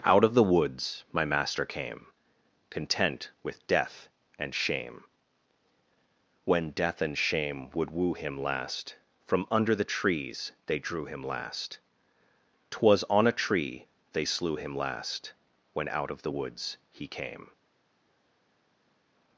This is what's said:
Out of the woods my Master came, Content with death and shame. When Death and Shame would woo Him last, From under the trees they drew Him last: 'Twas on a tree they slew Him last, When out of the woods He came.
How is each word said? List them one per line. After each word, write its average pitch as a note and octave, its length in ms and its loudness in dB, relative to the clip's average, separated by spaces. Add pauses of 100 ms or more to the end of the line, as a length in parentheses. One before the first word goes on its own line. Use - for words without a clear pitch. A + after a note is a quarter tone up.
Out G2 200 8
of A2+ 100 4
the A#2+ 100 8
woods D#2+ 680 2
my D#2+ 140 0
Master C#2+ 380 0
came, - 440 -8 (640)
Content D#2 580 -2 (140)
with - 240 -8
death - 420 0 (300)
and C#2 120 -4
shame. B1 500 -4 (1400)
When E2+ 280 2
Death E2+ 320 -2
and D2+ 120 -2
Shame C#2+ 600 -2
would D#2 160 0
woo E2+ 220 2
Him C#2+ 280 -6
last, C2+ 540 -6 (320)
From F#2 240 2
under A2 240 4
the G2+ 80 -2
trees D2 680 -2 (120)
they D2+ 140 0
drew D#2 260 -6
Him C#2 180 -10
last: B1+ 540 -8 (960)
'Twas G#2 400 6
on G#2+ 160 6
a A#2 100 2
tree C#2 480 -2 (280)
they D#2 120 0
slew E2 300 -2
Him D2 200 -8
last, C2+ 580 -6 (400)
When D2+ 160 -2
out D2 200 -2
of C#2+ 140 -8
the D2+ 80 -2
woods C#2 500 -4 (140)
He - 180 -10
came. - 380 -10 (1900)